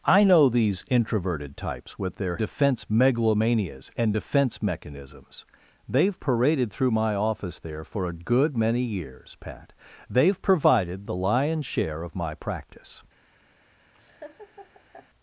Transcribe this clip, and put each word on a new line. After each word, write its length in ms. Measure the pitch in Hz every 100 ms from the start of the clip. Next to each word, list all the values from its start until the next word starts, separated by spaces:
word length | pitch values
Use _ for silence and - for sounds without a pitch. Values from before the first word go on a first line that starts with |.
"I 180 | - 180
know 260 | 196 175 139
these 340 | 120 110 92 -
introverted 640 | 123 110 107 90 80 71
types 440 | - 85 64 - -
with 160 | 92
their 220 | - 92 87
defense, 520 | 107 - 139 127 -
megalomanias, 1000 | 110 131 120 113 107 110 117 90 67 - -
and 160 | 113
defense 520 | 104 - 143 135 -
mechanisms! 800 | 104 82 76 69 69 - - - - _ _ _ -
They've 320 | 120 190 190
paraded 540 | - 117 127 156 117
through 200 | - 131
my 220 | 110 110
office 460 | 101 110 110 92 -
there 240 | 80 76
for 220 | 76 107 90
a 100 | 85
good 400 | 85 120 156 127
many 260 | 110 120
years, 540 | 123 101 71 65 - -
Pat; 320 | - 62 - _ - - -
they've 320 | 110 165 196
provided 600 | - 180 156 120 87 95
the 120 | 101 90
lion's 500 | 92 120 147 160 143
share 380 | - 87 78
of 120 | 85 92
my 180 | 80
practice. 680 | 76 - 85 - - - - - _ _ _ _ _ _ _ _ _ _ _ 302 - 415 - 403 - _ - _ _